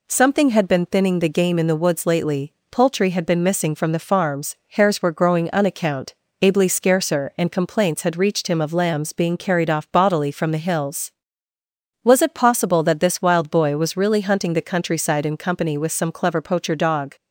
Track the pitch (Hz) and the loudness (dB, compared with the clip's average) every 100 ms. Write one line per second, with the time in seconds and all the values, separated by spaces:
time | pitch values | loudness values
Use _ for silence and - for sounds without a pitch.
0 | _ - 262 277 285 220 190 180 175 196 | _ 2 2 4 2 2 2 0 2 0
1 | 190 180 165 160 175 170 165 156 175 165 | 0 0 0 0 0 2 0 2 0 0
2 | 175 165 151 143 143 _ _ - 262 - | 0 0 0 -4 -6 _ _ 0 0 2
3 | 190 180 165 175 180 196 160 151 165 160 | -2 0 0 2 2 0 -2 -2 -2 -2
4 | - 196 156 139 151 - _ - 208 202 | 0 0 0 -4 -8 -12 _ 2 2 2
5 | 175 156 175 175 165 190 202 - 160 135 | -4 2 2 2 0 0 0 0 -4 -4
6 | - _ _ _ 190 196 185 - 190 185 | -10 _ _ _ 2 4 2 0 2 0
7 | - 151 139 - 175 - 180 - 190 151 | 0 -4 -4 -4 -2 -2 -2 0 0 0
8 | 180 160 202 - - 165 151 170 175 151 | -4 0 -2 -2 -2 -2 0 0 0 -2
9 | 151 - 170 175 - 175 160 151 - 175 | -4 -2 -2 -2 0 0 2 -2 0 2
10 | 196 165 143 - 165 156 170 165 143 143 | 4 2 -2 -4 -4 -2 -2 -2 -4 -8
11 | - _ _ _ _ _ _ _ _ _ | -12 _ _ _ _ _ _ _ _ _
12 | 226 262 311 - 240 240 190 170 160 156 | 2 4 2 2 2 2 0 2 2 2
13 | 180 - 180 175 151 165 151 147 160 185 | 0 0 0 0 2 0 2 0 -2 -2
14 | 202 214 196 196 180 165 - 175 - 165 | 0 0 0 -2 0 -2 -2 -4 -2 -4
15 | - 151 151 151 190 175 165 147 156 - | 0 -2 -2 -4 -4 -2 -2 -2 -4 -4
16 | 165 - 180 165 - 175 - 151 165 151 | -4 -2 -2 -2 -2 -4 -2 -2 0 -2
17 | 139 - _ | -6 -14 _